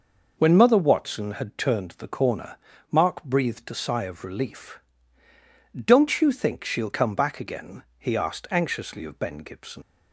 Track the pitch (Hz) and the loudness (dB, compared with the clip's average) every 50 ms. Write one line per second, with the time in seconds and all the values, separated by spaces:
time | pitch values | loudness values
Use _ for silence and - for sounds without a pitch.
0 | _ _ _ _ _ _ _ _ 160 160 170 185 233 247 233 202 165 147 113 - | _ _ _ _ _ _ _ _ 4 6 8 8 8 8 6 4 6 4 4 2
1 | - - - - 104 104 101 - 120 101 _ - - 143 117 104 92 85 - _ | 2 -10 -8 -6 -6 -6 -6 -6 -8 -10 _ -4 0 0 0 0 -2 -8 -12 _
2 | 110 - - - 139 127 113 - - - - _ _ _ - - _ _ - 151 | -12 -12 -2 0 0 0 0 -2 -6 -14 -16 _ _ _ -20 -20 _ _ 2 2
3 | 175 180 - - - 123 123 139 131 120 110 - _ - 123 - - - 123 117 | 2 2 0 -6 -8 -2 -2 0 0 -2 -6 -8 _ -12 -10 -8 -6 -4 -4 -4
4 | 101 92 90 - - 95 92 107 135 127 - - - - - - _ _ _ _ | -4 -6 -8 -10 -12 -10 -6 -6 -6 -6 -8 -18 -20 -20 -20 -20 _ _ _ _
5 | _ _ _ _ _ _ _ _ _ _ _ _ _ _ - 127 113 - 240 277 | _ _ _ _ _ _ _ _ _ _ _ _ _ _ -14 -8 6 6 8 8
6 | 302 285 - - 311 294 247 - - 131 - - - - - 127 110 104 - - | 8 2 0 0 0 0 0 0 -2 -4 -4 -4 -10 -8 -6 -4 -4 -4 -2 -2
7 | 127 110 101 98 139 147 - - 113 - 92 78 76 - 95 117 _ _ _ _ | -2 0 0 -2 -2 -4 -4 -10 -10 -10 -10 -10 -10 -14 -18 -18 _ _ _ _
8 | - 131 113 104 82 80 - - - - 190 175 170 - - - 117 - - 104 | -4 -2 -2 -2 -2 -4 -6 -10 -10 -2 -2 -2 -2 -2 -6 -8 -8 -12 -12 -12
9 | 80 76 71 _ - 87 73 76 - - 71 _ - - - 117 - _ _ _ | -12 -12 -8 _ -6 -6 -6 -12 -14 -16 -18 _ -16 -18 -18 -18 -20 _ _ _
10 | _ _ | _ _